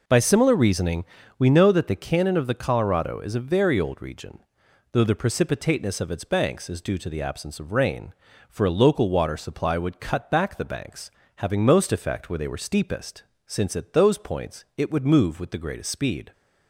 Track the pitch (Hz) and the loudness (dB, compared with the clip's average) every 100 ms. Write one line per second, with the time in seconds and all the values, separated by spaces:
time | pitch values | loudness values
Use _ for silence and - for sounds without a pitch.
0 | _ 123 - 208 262 220 110 87 90 82 | _ 4 6 4 6 6 4 2 0 -2
1 | - - - _ 131 147 196 180 - 98 | -6 -18 -20 _ 4 6 6 4 0 -6
2 | - 170 185 180 123 120 - 120 104 87 | -2 0 2 0 -2 -4 -2 0 0 0
3 | 80 57 - 117 127 185 196 113 73 67 | -2 -8 -6 -6 -2 0 2 0 -2 -6
4 | 65 64 - - _ _ _ _ _ 123 | -12 -14 -16 -20 _ _ _ _ _ 0
5 | 110 104 120 - 175 143 - 151 101 - | 2 2 -2 0 -2 0 -2 -2 -4 -6
6 | 85 85 - 185 98 62 - 87 - 95 | -6 -8 -4 -2 -2 -6 -10 -8 -4 -4
7 | 90 78 71 - 76 - 78 113 123 64 | -4 -6 -6 -8 -12 -12 -4 0 0 -2
8 | 50 - _ - _ - 98 87 135 151 | -12 -20 _ -20 _ 0 0 6 4 4
9 | 104 90 80 78 - - 85 85 90 - | 0 2 0 -2 -10 -4 -2 -2 -4 -8
10 | - 139 - 156 196 - 67 64 - - | -6 -6 0 -2 -2 -6 -8 -8 -12 -16
11 | - _ _ - 98 101 113 180 - 98 | -20 _ _ -8 -4 2 4 4 2 -4
12 | - 60 - 85 73 67 - 202 - - | -4 -6 -6 -6 -6 -8 -2 -2 -2 -6
13 | - - _ _ _ - 98 87 - 156 | -10 -20 _ _ _ -4 -2 -4 -2 2
14 | 202 202 - 73 57 - _ - 147 156 | 2 2 -6 -8 -8 -14 _ -8 -4 -2
15 | 131 156 90 78 90 87 80 62 - - | 4 4 4 -2 -10 -8 -8 -8 -10 -4
16 | 139 73 53 _ _ _ | -4 -4 -10 _ _ _